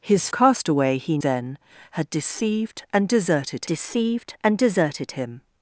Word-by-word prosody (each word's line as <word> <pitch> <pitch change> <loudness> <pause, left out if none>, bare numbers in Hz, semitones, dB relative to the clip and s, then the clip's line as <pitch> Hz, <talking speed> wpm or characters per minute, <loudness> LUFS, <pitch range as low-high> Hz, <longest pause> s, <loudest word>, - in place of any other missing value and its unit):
His 200 -5 +2
castaway, 155 - +3
he 150 +3 -2
then, 130 -1 -2 0.3
had 160 -3 -4
deceived 215 +8 -3
and 200 -1 +3
deserted 170 - 0
deceived 230 - -3
and 215 -1 +3
deserted 185 - +1
him! 125 -1 -8
170 Hz, 130 wpm, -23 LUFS, 140-220 Hz, 0.3 s, castaway